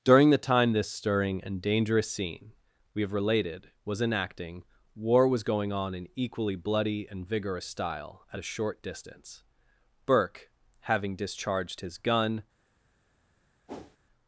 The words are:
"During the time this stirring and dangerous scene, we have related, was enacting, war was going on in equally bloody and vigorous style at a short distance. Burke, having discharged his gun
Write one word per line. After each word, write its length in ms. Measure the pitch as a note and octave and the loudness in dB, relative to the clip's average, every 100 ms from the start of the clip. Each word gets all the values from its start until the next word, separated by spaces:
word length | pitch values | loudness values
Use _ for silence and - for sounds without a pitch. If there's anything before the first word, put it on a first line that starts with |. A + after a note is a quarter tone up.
"During 280 | - C3 D3 | 8 8 10
the 80 | C#3 | 6
time 340 | - B2 A#2+ | 4 4 4
this 180 | A2 G#2 | 2 -2
stirring 520 | - A2 G2+ G2 F#2+ | -4 0 2 2 -2
and 180 | G#2+ F#2+ | -6 -4
dangerous 480 | G2+ G#2+ A2 A2+ G#2 | 0 2 4 2 0
scene, 440 | - F2+ E2 A2 - _ _ _ | -6 -6 -8 -18 -20 _ _ _
we 80 | G#2 | -4
have 100 | G2+ | -2
related, 560 | G2+ G2+ A2+ F2+ E2 - _ | 0 2 2 0 -8 -16 _
was 180 | - G#2 | -8 -2
enacting, 640 | A#2 G#2+ F2+ - E2+ F2+ - _ _ A2 | 0 -2 -4 -8 -12 -12 -18 _ _ -8
war 320 | A2 B2 C3 | 2 4 4
was 160 | B2 | 2
going 300 | G#2+ G#2+ G2+ | 0 -2 0
on 200 | G2+ F#2+ | -2 -4
in 140 | F2+ F2+ - | -8 -10 -6
equally 400 | B2 - G#2+ F#2+ | -6 -2 -4 -2
bloody 500 | F#2 G#2+ G#2+ G#2+ G2+ | -2 0 0 -4 -8
and 180 | G2 F2 | -12 -6
vigorous 380 | A2 G2 F2+ - | -4 -4 -8 -8
style 600 | - F2+ D#2 D2+ - _ | -6 -6 -6 -12 -18 _
at 80 | - | -12
a 60 | |
short 400 | - - G#2+ - | -10 -6 -6 -6
distance. 600 | F#2+ E2+ - - - - _ _ _ _ _ _ | -12 -12 -16 -20 -20 -20 _ _ _ _ _ _
Burke, 460 | - B2+ F2+ - - _ _ _ | 2 4 4 -8 -20 _ _ _
having 300 | - A2 G2+ | -2 0 0
discharged 680 | F#2 G2+ - - F#2+ F2+ - | -4 -8 -6 -2 -2 -4 -10
his 160 | F#2 - | -12 -6
gun 460 | A#2 A#2 A2 A2 - _ _ _ _ _ _ _ _ _ _ _ _ - - _ _ _ | 0 2 0 -4 -10 _ _ _ _ _ _ _ _ _ _ _ _ -16 -16 _ _ _